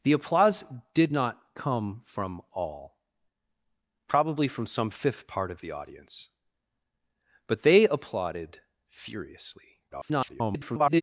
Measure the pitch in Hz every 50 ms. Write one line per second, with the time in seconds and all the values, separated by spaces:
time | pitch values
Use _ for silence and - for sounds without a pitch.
0 | _ 143 147 143 - - 170 170 202 214 196 - - - 131 120 _ _ _ 160
1 | 165 147 147 143 127 117 - _ _ _ _ - - 143 127 117 107 101 98 117
2 | _ - - 104 98 92 92 90 - _ _ 95 87 78 76 71 69 - _ _
3 | _ _ _ _ _ _ _ _ _ _ _ _ _ _ _ _ _ _ _ _
4 | _ - - 143 156 160 151 147 147 135 - - 113 104 - - 113 107 - -
5 | - 143 - - - - - 95 95 92 90 - - 80 76 73 71 71 71 73
6 | 71 - - - - _ _ _ _ _ _ _ _ _ _ _ _ _ _ _
7 | _ _ _ _ _ _ _ _ _ - 113 - - 147 175 202 220 - 143 139
8 | - - - 101 90 85 80 87 82 80 - - _ _ _ _ _ _ _ -
9 | - - - 104 78 67 71 - - - - - - - _ _ _ _ - -
10 | - - 151 139 127 - - - 117 110 101 143 139 - 120 113 151 151 156 165